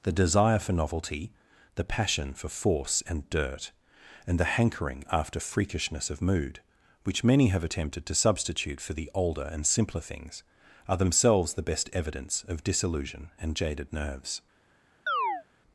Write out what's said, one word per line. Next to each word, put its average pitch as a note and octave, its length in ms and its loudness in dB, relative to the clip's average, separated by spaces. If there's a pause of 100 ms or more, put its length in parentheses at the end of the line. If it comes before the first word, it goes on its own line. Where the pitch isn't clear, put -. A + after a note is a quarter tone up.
The G2 80 0
desire G2+ 460 6
for - 160 0
novelty, D#2+ 580 -2 (440)
the - 80 -2
passion D#2 500 -2
for - 160 -8
force - 560 0
and D#2 240 -4
dirt, C2+ 420 -2 (540)
and F2+ 140 2
the E2+ 180 2
hankering D2 540 0
after - 280 -2
freakishness - 720 -4
of D2 140 -4
mood, F2 380 0 (420)
which - 200 -2
many B2+ 260 6
have F#2+ 140 2
attempted D#2+ 440 -4
to D#2+ 80 -4
substitute - 680 0
for - 120 -8
the D#2+ 200 -6
older D#2+ 340 0
and D2+ 180 -6
simpler - 360 2
things, - 400 -14 (460)
are F#2 100 2
themselves F#2 560 6
the - 80 -4
best D#2+ 320 -2
evidence D#2 540 -4
of D#2+ 160 -6
disillusion D2+ 640 -2 (100)
and D#2+ 160 -2
jaded D2 380 -4
nerves. D2 480 -6 (1300)